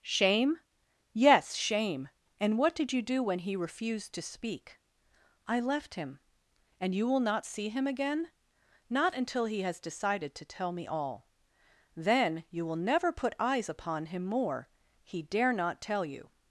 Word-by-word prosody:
"Shame?" 230 - +5 0.5
"Yes, 275 +5 +8
shame! 190 -11 0 0.3
And 210 +2 +3
what 315 +6 +5
did 305 -5 -1
you 255 -2 +1
do 255 +4 0
when 195 -7 0
he 195 +2 -4
refused 210 +4 -5
to 170 - -6
speak?" 230 +7 -8 0.7
"I 235 +2 +2
left 280 +5 -2
him." 145 -5 -8 0.6
"And 185 0 -1
you 210 +3 +1
will 265 +2 +3
not 220 -3 +1
see 210 0 -5
him 265 +4 -1
again?" 280 +4 -1 0.6
"Not 290 +9 +3
until 250 -1 -1
he 215 -3 -2
has 180 -2 -3
decided 180 -1 -3
to - - -12
tell 180 +3 -5
me 175 -2 -7
all." 140 -8 -5 0.7
"Then 165 -2 +3
you 170 -1 -5
will 160 0 -3
never 320 - +3
put 245 -7 -2
eyes 240 -2 +1
upon 160 0 -5
him 180 +1 -6
more; 245 +7 -2 0.3
he 175 - -7
dare 215 +11 +2
not 175 -5 -2
tell 205 -3 -1
you!" 140 -5 -11
210 Hz, 165 wpm, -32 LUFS, 175-255 Hz, 0.7 s, Yes